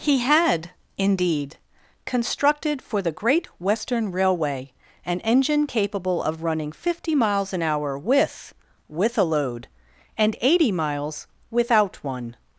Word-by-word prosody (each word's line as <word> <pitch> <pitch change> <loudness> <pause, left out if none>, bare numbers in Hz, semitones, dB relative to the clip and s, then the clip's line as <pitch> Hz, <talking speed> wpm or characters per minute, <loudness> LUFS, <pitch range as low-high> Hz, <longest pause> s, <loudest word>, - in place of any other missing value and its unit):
He 290 -2 +3
had, 255 - +3 0.3
indeed, 180 -7 0 0.5
constructed 290 +4 0
for 205 -3 -3
the 170 - 0
Great 250 - +1 0.2
Western 215 +2 -1
Railway 160 -8 0 0.3
an 175 +1 -2
engine 270 +6 +3
capable 200 -7 -1
of 160 +1 -3
running 160 -2 -2
fifty 340 - -3
miles 205 -7 +1
an 180 -3 -2
hour 150 -3 -1
with 260 - 0 0.3
with 215 +10 -1
a 195 - +5
load, 140 -7 -2 0.5
and 215 0 +2
eighty 285 - +4
miles 150 -3 -3 0.2
without 230 -4 +2
one. 125 -4 -7
195 Hz, 130 wpm, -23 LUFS, 160-245 Hz, 0.5 s, a